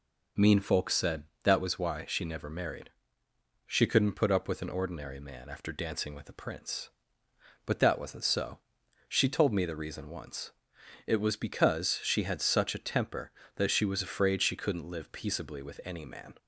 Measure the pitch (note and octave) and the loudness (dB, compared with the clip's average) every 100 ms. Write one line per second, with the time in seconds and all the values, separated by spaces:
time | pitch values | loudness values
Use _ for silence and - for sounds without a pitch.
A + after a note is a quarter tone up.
0 | _ _ _ - G#2 G2 - F#2+ - - | _ _ _ 4 8 8 6 2 4 0
1 | F2+ D#2+ D2+ _ G#2 F#2+ F#2 - F2 D2+ | 0 -2 -8 _ 4 4 4 -2 -2 -2
2 | - - E2+ D#2+ D2 E2 E2+ C2+ - _ | -4 -4 -4 -4 -6 -6 -6 -8 -14 _
3 | _ _ _ _ _ _ _ - A#2 C3 | _ _ _ _ _ _ _ 2 4 6
4 | G#2 - G2+ F#2+ - F#2 F#2 F#2 F#2 E2 | 4 2 2 2 0 -4 -2 -2 -2 -4
5 | C#2+ C2+ C#2 B1+ C2 C#2 - D2+ E2 D#2 | -8 -10 -10 -12 -12 -8 -8 -6 -6 -4
6 | D2+ D2 - - - F#2+ - - - _ | -6 -8 -12 -10 -10 -8 -8 -10 -10 _
7 | _ _ _ _ - _ - G#2+ B2 - | _ _ _ _ -20 _ -4 4 4 4
8 | C#2+ - - - B1 C#2 _ _ _ _ | -6 -6 -2 -2 -2 -10 _ _ _ _
9 | _ - C3+ - D3 G2+ F2 D#2 D#2 D#2 | _ 0 2 4 4 4 0 -2 -6 -8
10 | D2 D#2+ - - - _ _ _ - - | -10 -10 -10 -12 -12 _ _ _ -20 -14
11 | - A2 G#2+ - G#2+ - C#3+ E2 - - | 0 2 2 0 -4 4 4 4 -2 -4
12 | - - F#2 F#2 - A2 G2+ - - B2+ | 0 0 0 -2 2 2 0 -4 -2 -2
13 | A2+ C2 - - - - G2 - G2+ G2 | -2 -6 -8 -16 -20 -2 0 2 0 0
14 | G2 - G2 F#2+ - F2 - F2 D#2 F2 | -6 2 2 4 0 0 -2 -2 -4 -8
15 | D2+ - G#2 - D#2+ D2 C#2 - - E2+ | -8 -6 -4 -4 -6 -8 -8 -10 -8 -8
16 | D2 G#1+ - - | -8 -12 -14 -18